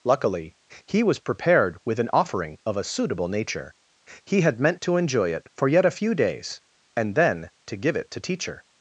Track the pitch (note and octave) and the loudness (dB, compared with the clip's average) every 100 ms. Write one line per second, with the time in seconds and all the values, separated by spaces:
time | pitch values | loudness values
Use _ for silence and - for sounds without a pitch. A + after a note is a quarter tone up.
0 | A#2+ C3+ A#2 F2+ E2 _ _ - - G3+ | 2 2 2 -2 -8 _ _ -20 -2 2
1 | A3 C#3 - A#2 E3 E3+ G2 E2 - A2+ | 2 0 -2 -2 4 4 4 -2 -4 -2
2 | A2+ D3 E3+ G2 D#2+ D2+ - G2+ - - | 0 0 0 -4 -6 -6 -6 -4 -4 -4
3 | A3 F#2 F2 G#2 A2 - - _ _ _ | -4 -2 -2 -2 -4 -8 -10 _ _ _
4 | - - - G3 E3 A2+ D3 F3 - F3 | -20 -20 0 2 2 4 0 0 0 0
5 | F3 B2+ F2+ D#2+ - - C3+ E3 F#3 - | 2 2 0 -2 -8 -2 2 4 4 0
6 | G#3+ F#3+ G#2 C#2+ - - _ _ _ - | -2 2 0 -2 -12 -16 _ _ _ -4
7 | G#2+ G#2 E3 E2+ D#2+ _ - G2+ C3 A2+ | 0 2 2 0 -8 _ -12 -4 -2 -2
8 | - - - F3+ - D2+ _ _ | -6 -10 -8 -6 -8 -12 _ _